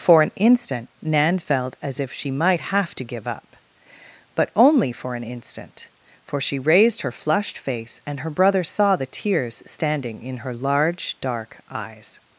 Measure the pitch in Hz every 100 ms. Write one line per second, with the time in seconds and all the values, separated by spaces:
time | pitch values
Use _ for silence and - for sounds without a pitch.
0 | - 165 151 - 220 247 - 123 - _
1 | 160 156 156 180 - 135 127 - 139 131
2 | 135 - 143 135 175 175 135 196 180 -
3 | 123 117 117 107 _ - _ _ _ -
4 | - - _ - 156 - 262 302 135 117
5 | 131 120 117 123 - - 104 - - _
6 | _ _ - 143 - 139 135 180 226 -
7 | 131 - - 175 202 - - 120 117 -
8 | - 143 156 151 190 190 170 - 202 180
9 | 135 - 208 180 120 - - - 151 151
10 | 123 110 123 127 127 117 135 143 160 175
11 | - - 135 117 113 - _ 127 107 110
12 | 107 - _